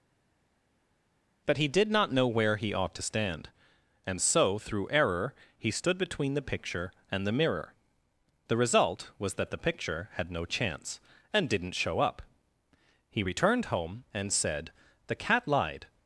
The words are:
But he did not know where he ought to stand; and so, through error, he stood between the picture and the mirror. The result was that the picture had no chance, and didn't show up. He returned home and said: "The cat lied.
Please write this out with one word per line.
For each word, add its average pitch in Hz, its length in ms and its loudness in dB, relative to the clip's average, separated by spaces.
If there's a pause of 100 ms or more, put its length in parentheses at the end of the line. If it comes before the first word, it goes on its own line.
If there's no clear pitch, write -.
(1500)
But 143 120 2
he 151 100 4
did 202 220 4
not 214 220 4
know 127 140 4
where 110 300 4
he 104 160 -2
ought 92 220 0
to - 80 -8
stand; 98 480 -4 (560)
and 92 140 -4
so, 107 380 4
through 104 320 -4
error, 110 440 2 (240)
he 113 120 0
stood 185 280 0
between 147 360 -4
the 143 80 -2
picture 90 500 -6 (180)
and 98 160 -2
the 104 60 2
mirror. 123 420 0 (760)
The 113 80 2
result 120 600 2
was 98 160 -2
that - 160 -2
the - 80 -6
picture 87 540 -4
had 87 180 -4
no 85 140 -4
chance, - 560 -6 (320)
and 190 160 2
didn't 90 240 0
show 90 280 -2
up. - 220 -2 (880)
He 107 120 -2
returned 185 460 0
home 95 380 -4 (100)
and 101 180 -2
said: 78 400 -4 (340)
"The 117 100 -4
cat - 300 0
lied. 107 400 -2 (200)